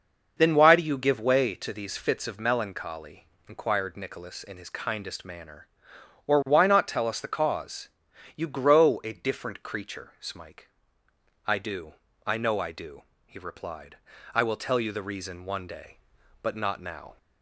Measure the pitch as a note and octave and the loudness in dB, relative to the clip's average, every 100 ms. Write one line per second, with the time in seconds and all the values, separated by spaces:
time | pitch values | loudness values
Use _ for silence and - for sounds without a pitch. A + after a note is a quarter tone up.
0 | _ _ _ _ E3 D3+ D#3 E3+ D#3 C#3 | _ _ _ _ 4 10 10 10 4 0
1 | C3+ A2+ A#2+ C3+ B2 F2+ - G#2 G2+ - | 0 2 4 4 2 -2 -10 -8 -8 -4
2 | - C3+ - G2+ A2+ B2 G#2 F2+ E2+ D#2+ | -2 -2 -4 -4 0 0 -2 -8 -10 -10
3 | D2+ - _ _ - G#2 A#2+ G2+ F#2+ F#2+ | -14 -18 _ _ -18 -8 -2 -2 -2 -8
4 | F#2+ - F2 - - F#2 F2 - - G#2+ | -12 -12 -14 -14 -14 -16 -14 -8 -6 -6
5 | F#2+ - F#2 F2 D#2+ D2+ - _ _ - | -8 -12 -14 -14 -16 -20 -20 _ _ -20
6 | - _ - D3 C3+ D3 F#3+ G3+ - C3 | -20 _ 2 2 6 4 6 4 2 -2
7 | A#2 A2 - - D#3 F#2 C2+ - - _ | -2 -4 -8 -2 0 0 -6 -14 -16 _
8 | _ - - - D#3 C3+ C3 D#3 D#3+ A#2 | _ -20 -20 -8 -6 0 6 8 8 4
9 | A2 G#2+ C3 - A#2 G2 - G#2+ G2 - | -6 -6 -6 -4 -8 -10 -10 -10 -10 -14
10 | C2+ _ - F2 D#2 - _ _ _ _ | -16 _ -14 -14 -18 -20 _ _ _ _
11 | _ _ _ _ - G#2 G#2+ F#2+ D#2 _ | _ _ _ _ -2 -2 -2 -6 -8 _
12 | _ _ - A2 A#2 G#2 E2+ E2 E2 C#2+ | _ _ -4 0 0 0 -2 -8 -12 -14
13 | _ _ _ F#2+ F2 - F2+ D#2 D2 - | _ _ _ -12 -12 -10 -10 -10 -14 -20
14 | _ - - A#2 A#2 G#2+ - B2+ A2 G#2 | _ -20 -4 0 0 -2 0 0 0 -4
15 | F#2+ G2 F#2 F2 F#2 G2 F2+ D#2+ - - | -6 -8 -10 -12 -8 -8 -8 -14 -16 -20
16 | _ _ _ _ - A2 G2+ - F2+ D#2 | _ _ _ _ -8 -2 -4 -4 -10 -12
17 | - - _ _ | -16 -20 _ _